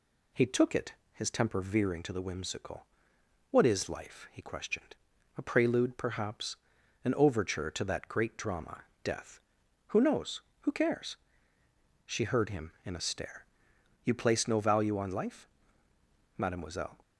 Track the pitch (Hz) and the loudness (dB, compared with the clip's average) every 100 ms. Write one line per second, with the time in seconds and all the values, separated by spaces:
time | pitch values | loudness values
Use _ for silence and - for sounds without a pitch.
0 | _ _ _ - 123 - 320 - - - | _ _ _ 2 2 4 4 4 -4 -18
1 | _ - 110 - 113 98 95 107 101 85 | _ -6 -4 2 2 2 0 2 2 -2
2 | 85 92 92 90 92 - - - - _ | -6 -6 -4 -6 -8 -10 -10 -14 -14 _
3 | _ _ _ _ _ 262 147 95 - 73 | _ _ _ _ _ 4 6 2 -2 -8
4 | - - - - - - - - - - | -10 -18 -18 -16 -12 -10 -8 -10 -10 -20
5 | _ _ _ - - 123 120 120 127 - | _ _ _ -12 2 4 6 4 2 -2
6 | 123 110 104 - - - _ _ _ _ | -6 -4 -6 -6 -10 -10 _ _ _ _
7 | 127 - 147 113 92 - 76 - 98 85 | -4 4 4 4 -2 -2 -4 -4 -2 -2
8 | - 107 113 - 110 87 80 - - _ | -2 -2 -2 -4 -6 -4 -8 -14 -18 _
9 | - - - - _ _ _ _ _ 208 | -6 -6 -10 -20 _ _ _ _ _ 4
10 | 285 262 76 - _ _ - - 320 - | 4 2 -4 -12 _ _ -6 0 0 0
11 | - - _ _ _ _ _ _ _ _ | -8 -14 _ _ _ _ _ _ _ _
12 | - - 107 120 101 92 80 _ - 87 | -8 -4 0 2 0 -2 -8 _ -8 -4
13 | - - - - - _ _ _ _ _ | -4 -6 -10 -12 -20 _ _ _ _ _
14 | - 117 120 113 - 110 104 107 107 101 | -2 2 2 2 2 2 4 4 4 0
15 | 98 98 220 - - _ _ _ _ _ | -2 -4 -6 -10 -20 _ _ _ _ _
16 | _ _ _ - 92 87 80 87 73 - | _ _ _ -4 -4 -4 -8 -8 -8 -10
17 | _ | _